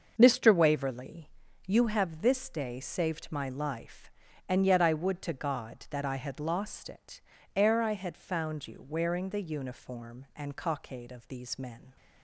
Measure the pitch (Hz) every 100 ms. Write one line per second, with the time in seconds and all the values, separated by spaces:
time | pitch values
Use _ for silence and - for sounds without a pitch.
0 | _ - 240 - 233 180 160 151 135 120
1 | 131 165 151 - - - - 208 233 208
2 | 180 160 214 269 - 156 127 123 - -
3 | 165 156 - 151 135 131 151 117 139 -
4 | - - - - - 185 190 180 170 156
5 | 180 185 - 139 143 131 113 120 - 143
6 | 139 135 139 135 151 175 202 - - -
7 | - - _ - - - 208 226 220 202
8 | 185 - - 175 160 156 - - 135 160
9 | 170 175 190 202 170 147 131 120 - 120
10 | 117 120 139 - 143 139 170 151 - 127
11 | 120 123 _ 127 123 - 131 117 135 -
12 | _ _